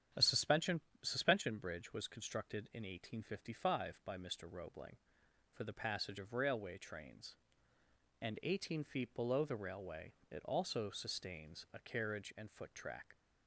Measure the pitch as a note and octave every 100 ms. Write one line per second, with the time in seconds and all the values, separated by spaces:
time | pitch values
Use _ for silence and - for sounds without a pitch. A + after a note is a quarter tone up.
0 | _ - - A#2 - D3+ - E3+ - -
1 | - - - G3 - G#2+ F#2 F2 - A2+
2 | - - - A2+ - G#2+ G2+ A#2 G2+ F2+
3 | - A2+ - G#2 - A#2+ F#3 D3+ F#2 -
4 | - F#2+ F2 - E2+ F2+ D#2+ - - -
5 | _ _ _ _ _ - A2 - A2 G#2
6 | - G2 G2 A#2 C#3 A#2+ G2 F#2 - E2
7 | C#2 G#1 - - _ _ _ _ _ _
8 | _ _ A#2 G#2+ D3 F#3+ - D#3+ D3 C3+
9 | A#2+ - A#2+ C3 D3+ A#2 F#2+ F#2+ F#2 D#2
10 | F2 - - E2 - D#3 F#3 B2 G#2 -
11 | G#2+ - F#2 E2 D#2 D#2+ - - - A#2+
12 | A2 G#2 G2+ - G#2+ - - - - A#1+
13 | - - _ _